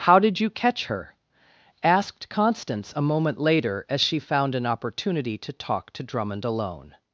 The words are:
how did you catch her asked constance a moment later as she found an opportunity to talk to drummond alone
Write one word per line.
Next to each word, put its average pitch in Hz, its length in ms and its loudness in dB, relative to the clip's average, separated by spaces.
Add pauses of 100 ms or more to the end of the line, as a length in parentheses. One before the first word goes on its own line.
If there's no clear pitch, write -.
how 180 120 8
did 196 220 4
you 220 100 0
catch - 380 -2
her 95 280 -6 (680)
asked 180 440 2
constance 208 680 -2
a 147 60 0
moment 151 360 0
later 143 520 0
as 139 100 -2
she - 180 0
found 139 380 0
an 123 100 -2
opportunity 120 760 -4
to - 120 -10
talk - 400 -6
to - 120 -12
drummond 104 420 -4
alone 92 500 -6 (180)